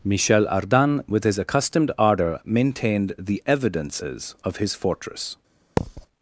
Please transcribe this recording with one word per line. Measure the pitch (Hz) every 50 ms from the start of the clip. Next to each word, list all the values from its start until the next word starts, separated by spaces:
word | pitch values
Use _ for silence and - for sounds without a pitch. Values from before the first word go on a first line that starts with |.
| -
Michel | 101 101 98 - - 110 107 104
Ardan, | - 92 95 92 98 127 131 143 143 147 135 -
with | - 101 107 110
his | 110 98
accustomed | 101 95 - - 139 139 - - 170 156 135 -
ardor, | - 110 107 104 90 87 85 80 - _
maintained | - 110 117 127 139 131 - - 110 104 101 98 95 -
"the | - 92 98 101 92 _
evidences" | - 143 143 131 110 87 80 76 71 - - - 71 64 57 - - - _ -
of | 95 90
his | - 107 98 -
fortress. | - - 95 82 _ - - - - - - - _ _ _ _ _ _ _ _ - - - - - - _ _ _